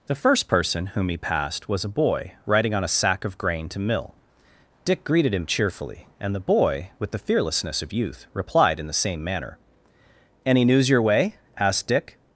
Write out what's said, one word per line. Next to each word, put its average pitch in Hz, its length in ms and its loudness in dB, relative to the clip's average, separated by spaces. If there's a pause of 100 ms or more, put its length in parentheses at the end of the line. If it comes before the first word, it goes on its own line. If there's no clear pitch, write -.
The 143 80 -2
first 254 320 2
person 87 400 0
whom 92 220 -2
he 85 80 -4
passed 76 520 -4
was 98 160 -2
a 104 40 -6
boy 104 440 -2 (120)
riding 107 280 2
on 98 100 0
a 92 60 -4
sack 95 340 0
of 98 140 -8
grain 82 320 -4
to 101 100 -8
mill. 101 360 -4 (680)
Dick - 200 -2
greeted 147 300 2
him 87 120 -2
cheerfully 78 640 -4 (120)
and 101 140 -4
the 98 60 -4
boy 95 580 0
with 107 140 -6
the 107 80 -6
fearlessness 90 600 -2
of 78 120 -10
youth 107 400 -6
replied 95 460 2
in 78 80 -8
the 78 60 -8
same 85 300 -4
manner. 82 360 -8 (840)
"Any 127 220 4
news 131 240 4
your 123 140 6
way?" 117 320 2 (200)
asked 98 300 0
Dick. - 320 -2 (180)